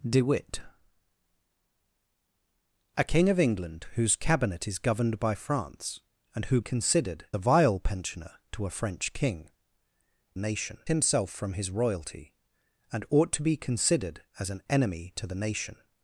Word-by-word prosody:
De 130 Hz, +2 st, +4 dB
Witt. 145 Hz, +3 st, -1 dB, 2.4 s
A -, -, +5 dB
King 170 Hz, +5 st, +4 dB
of 195 Hz, -2 st, +3 dB
England 90 Hz, -, 0 dB
whose 115 Hz, -3 st, +4 dB
Cabinet 125 Hz, -, 0 dB
is 100 Hz, -3 st, -3 dB
governed 115 Hz, -2 st, 0 dB
by 110 Hz, -1 st, +1 dB
France, -, -, -4 dB, 0.3 s
and 110 Hz, -, -5 dB
who 125 Hz, +3 st, +3 dB
considered 125 Hz, +9 st, +1 dB
a 105 Hz, -, -2 dB
vile 135 Hz, -, +6 dB
pensioner 95 Hz, -3 st, -6 dB, 0.2 s
to 100 Hz, -, -5 dB
a -, -, -6 dB
French 95 Hz, 0 st, -4 dB
King, 95 Hz, -, -2 dB, 0.9 s
nation 105 Hz, +2 st, -4 dB
himself 155 Hz, -, +3 dB
from 100 Hz, -2 st, -6 dB
his 95 Hz, -1 st, -4 dB
royalty, 105 Hz, -7 st, -3 dB, 0.6 s
and 110 Hz, -2 st, -4 dB
ought 150 Hz, +3 st, +5 dB
to 150 Hz, -, +1 dB
be 160 Hz, 0 st, +2 dB
considered 120 Hz, -, +1 dB, 0.2 s
as 95 Hz, -1 st, -4 dB
an 95 Hz, -1 st, -8 dB
enemy 95 Hz, -11 st, +1 dB
to -, -, -5 dB
the 90 Hz, -, -8 dB
nation. 105 Hz, +2 st, -4 dB
110 Hz, 140 wpm, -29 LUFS, 95-130 Hz, 2.4 s, vile